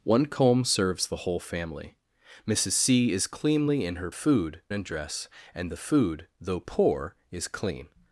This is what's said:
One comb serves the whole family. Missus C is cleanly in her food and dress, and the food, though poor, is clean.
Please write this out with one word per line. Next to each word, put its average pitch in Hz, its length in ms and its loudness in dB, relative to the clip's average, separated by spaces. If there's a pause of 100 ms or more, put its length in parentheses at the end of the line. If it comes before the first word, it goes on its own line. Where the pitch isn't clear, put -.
One 120 220 4
comb 127 380 4
serves 92 440 0
the - 200 -6
whole 87 120 -2
family. 82 560 -8 (520)
Missus 104 280 0
C 123 360 4
is 92 160 0
cleanly 147 580 0
in 87 120 -4
her 87 120 -6
food 98 500 2 (120)
and 101 120 -4
dress, 76 440 -8 (260)
and 87 160 -6
the 80 60 -8
food, 87 500 0 (140)
though 90 200 -4
poor, 90 540 0 (160)
is 87 160 -8
clean. 80 440 -6 (220)